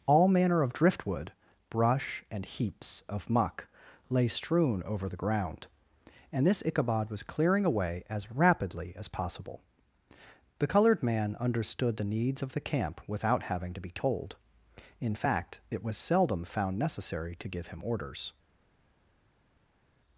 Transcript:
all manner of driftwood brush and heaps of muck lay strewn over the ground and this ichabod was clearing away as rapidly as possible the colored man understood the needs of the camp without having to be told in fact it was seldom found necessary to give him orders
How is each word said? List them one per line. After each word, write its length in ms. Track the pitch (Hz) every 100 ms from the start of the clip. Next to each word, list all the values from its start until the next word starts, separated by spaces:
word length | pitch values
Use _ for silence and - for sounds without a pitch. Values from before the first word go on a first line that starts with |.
| -
all 200 | 151 185
manner 360 | 185 180 170
of 100 | 131
driftwood 580 | - - - - 82 85 - _ _ _
brush 540 | 113 117 135 - - -
and 140 | 104
heaps 580 | - - 107 - - - -
of 220 | 101 -
muck 380 | 120 101 - - - - - _
lay 180 | 127 120
strewn 540 | - - 170 156 98
over 240 | 85 104 92
the 80 |
ground 520 | 90 98 107 87 80 - _ _ _ - - -
and 140 | 139
this 180 | 151 202
ichabod 460 | - - 120 113 110
was 120 | 104
clearing 420 | - - 165 202
away 380 | 190 110 87 87 -
as 220 | 107 98
rapidly 600 | 117 180 170 92 85 90
as 120 | 90 -
possible 540 | - 90 - 95 65 _ _ _ _ _ - - - _ _
the 100 |
colored 380 | 143 202 220 220
man 340 | 120 113 104 104
understood 560 | 123 117 107 - 120 110
the 80 |
needs 380 | 101 110 120 135
of 100 | 131
the 80 | -
camp 400 | - 143 82 - -
without 380 | 104 110 117
having 280 | - 90 90
to 80 | 90
be 100 | 87
told 460 | - 135 101 82 - _ _ _ - - _
in 140 | 117
fact 480 | 104 143 92 - - _
it 120 | 104
was 140 | 110 -
seldom 480 | - 180 165 90
found 340 | 85 - 95 95
necessary 560 | 156 - - 82 85 85
to 120 | 95
give 200 | 90 85
him 120 | 82
orders 500 | - 117 69 - - _ _ _ _ _ _ _ _ _ _ _ _ _ _ _ _ _ _